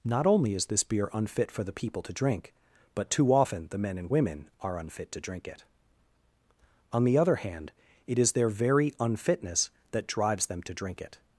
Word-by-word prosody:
Not 120 +9 +1
only 195 - +5
is 95 -2 0
this 105 -1 +3
beer 105 -2 -1
unfit 110 -1 -2
for - - -4
the - - -8
people - - -6
to - - -11
drink, 135 -9 -2 0.4
but - - -4
too 145 -4 +5
often 130 - +3
the 100 - -7
men 100 -2 -3
and 90 -1 -9
women 75 - 0
are 90 -2 -4
unfit 80 -1 -11
to - - -7
drink 90 -2 -9
it. - - -14 1.3
On 120 +1 +2
the 125 +3 +5
other 170 +1 +5
hand, 85 -7 -9 0.4
it 125 - -2
is 120 -2 +6
their 120 -3 +2
very 135 +7 +3
unfitness 110 - +1 0.2
that - - -3
drives 105 -3 +1
them 85 - -8
to 90 - -10
drink 95 0 -8
it. - - -14
110 Hz, 200 wpm, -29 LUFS, 90-130 Hz, 1.3 s, is